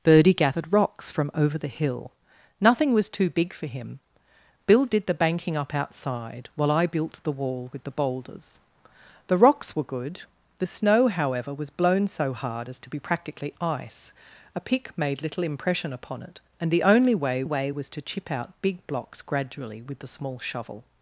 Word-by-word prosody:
Birdie 160 Hz, +3 st, +9 dB
gathered 160 Hz, +1 st, 0 dB
rocks 210 Hz, -1 st, +3 dB
from 145 Hz, -2 st, -1 dB
over 150 Hz, 0 st, +2 dB
the 145 Hz, -, -5 dB
hill, 140 Hz, -1 st, -4 dB, 0.5 s
nothing 245 Hz, +7 st, +6 dB
was 215 Hz, -4 st, +4 dB
too 190 Hz, -3 st, 0 dB
big 170 Hz, +2 st, -1 dB
for 155 Hz, -, -8 dB
him; 120 Hz, -, -10 dB, 0.7 s
Bill 230 Hz, +7 st, +8 dB
did 215 Hz, -5 st, 0 dB
the 180 Hz, -, +1 dB
banking 170 Hz, +1 st, 0 dB
up 145 Hz, 0 st, -3 dB
outside 125 Hz, -4 st, -5 dB
while 150 Hz, 0 st, +2 dB
I 165 Hz, +3 st, +3 dB
built 160 Hz, -1 st, -4 dB
the 155 Hz, -, -1 dB
wall 130 Hz, -3 st, -5 dB
with 140 Hz, -1 st, -11 dB
the 140 Hz, -, -9 dB
boulders. 130 Hz, -3 st, -5 dB, 0.7 s
The 180 Hz, -, +3 dB
rocks 275 Hz, +7 st, +6 dB
were 155 Hz, -, -1 dB
good, 135 Hz, +6 st, -8 dB, 0.3 s
the 185 Hz, -, -1 dB
snow, 215 Hz, +6 st, +5 dB
however, 140 Hz, -, -2 dB
was 145 Hz, 0 st, -6 dB
blown 180 Hz, +6 st, +2 dB
so 150 Hz, -9 st, -1 dB
hard 120 Hz, -1 st, -6 dB
as 130 Hz, 0 st, -7 dB
to 130 Hz, -, -11 dB
be 150 Hz, -, -6 dB
practically 155 Hz, -2 st, -5 dB
ice; 165 Hz, -2 st, -4 dB, 0.4 s
a -, -, -2 dB
pick 255 Hz, 0 st, -3 dB
made 145 Hz, -3 st, -2 dB
little 160 Hz, +3 st, -4 dB
impression 165 Hz, 0 st, -2 dB
upon 125 Hz, -, -10 dB
it, -, -, -17 dB, 0.2 s
and 165 Hz, -1 st, -2 dB
the 170 Hz, -, +4 dB
only 235 Hz, +5 st, +7 dB
way 130 Hz, -, 0 dB
way 135 Hz, 0 st, -2 dB
was 140 Hz, -1 st, -5 dB
to 150 Hz, -, -7 dB
chip 195 Hz, +7 st, -7 dB
out 135 Hz, +8 st, -6 dB
big 195 Hz, -2 st, -2 dB
blocks -, -, -6 dB
gradually 130 Hz, -6 st, -5 dB
with 135 Hz, +2 st, -12 dB
the 135 Hz, -, -9 dB
small 130 Hz, -1 st, -4 dB
shovel. 115 Hz, -2 st, -8 dB
150 Hz, 190 wpm, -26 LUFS, 135-180 Hz, 0.7 s, Birdie